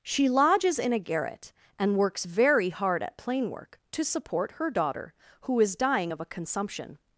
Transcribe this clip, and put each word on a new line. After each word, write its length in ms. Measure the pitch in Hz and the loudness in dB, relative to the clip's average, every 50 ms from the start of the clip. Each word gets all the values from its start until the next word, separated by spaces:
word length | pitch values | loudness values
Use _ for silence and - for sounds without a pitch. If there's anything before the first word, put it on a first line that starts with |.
| _ | _
She 260 | - - - 277 262 | -4 0 2 2 4
lodges 500 | 247 269 285 320 370 415 392 370 311 - | 4 4 6 6 4 4 2 0 0 0
in 140 | - 247 240 | 0 0 0
a 60 | 220 | -2
garret, 540 | 170 - 160 156 139 - - - - - _ _ _ _ _ | -2 -2 -4 -2 -2 -4 -8 -12 -20 -20 _ _ _ _ _
and 180 | - 196 202 202 | 0 0 2 4
works 300 | 196 202 190 - - 190 | 2 2 0 0 -6 -10
very 440 | 180 170 208 247 285 294 247 185 185 | -4 2 4 4 6 4 4 2 0
hard 340 | 170 185 196 190 180 165 - | -4 -2 0 0 0 0 -2
at 160 | - _ - | -6 _ -10
plain 320 | - 240 254 269 254 185 | -6 -4 -2 -2 -2 -4
work, 280 | - - - _ - _ _ _ | -6 -10 -14 _ -20 _ _ _
to 120 | - - 320 | -6 -4 -4
support 500 | - - 320 - - - 160 196 - - | -2 -4 -6 -6 -4 -4 -4 -4 -4 -6
her 180 | - 311 320 | -4 -4 -2
daughter, 420 | 240 185 160 143 131 - - - _ _ _ - - _ | 0 0 0 0 -2 -6 -10 -12 _ _ _ -20 -20 _
who 180 | - - 254 233 | -4 0 4 4
is 160 | 214 202 185 | 4 2 2
dying 360 | - 254 269 269 214 175 170 | -2 0 0 0 0 -2 -4
of 120 | 165 156 | -6 -8
a 40 | 165 | -8
consumption. 760 | _ - 180 165 - - 196 202 202 - - 123 - 143 - _ _ _ | _ -8 -10 -8 -6 -4 -4 -4 -6 -6 -10 -12 -12 -14 -20 _ _ _